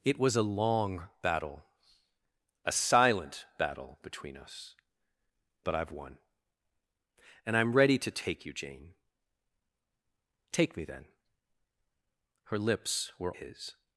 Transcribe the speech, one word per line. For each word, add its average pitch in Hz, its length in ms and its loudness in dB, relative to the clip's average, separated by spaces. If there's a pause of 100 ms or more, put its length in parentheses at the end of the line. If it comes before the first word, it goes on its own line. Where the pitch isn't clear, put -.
It 135 140 2
was 127 180 2
a 117 60 4
long 104 680 0 (120)
battle, 78 440 -2 (1000)
a - 60 0
silent 117 760 4 (120)
battle 69 440 -6
between - 340 -12
us, - 400 -18 (880)
but 82 120 0
I've 80 160 -2
won. 69 260 -14 (1300)
And 113 100 0
I'm 117 180 4
ready 135 260 6
to - 100 -4
take - 360 -6
you, 73 80 -10
Jane." 69 420 -12 (1600)
"Take - 240 0
me, 82 100 -8
then." 69 260 -16 (1300)
Her 107 120 -4
lips - 600 -2
were 90 140 -4
his. - 420 -14 (220)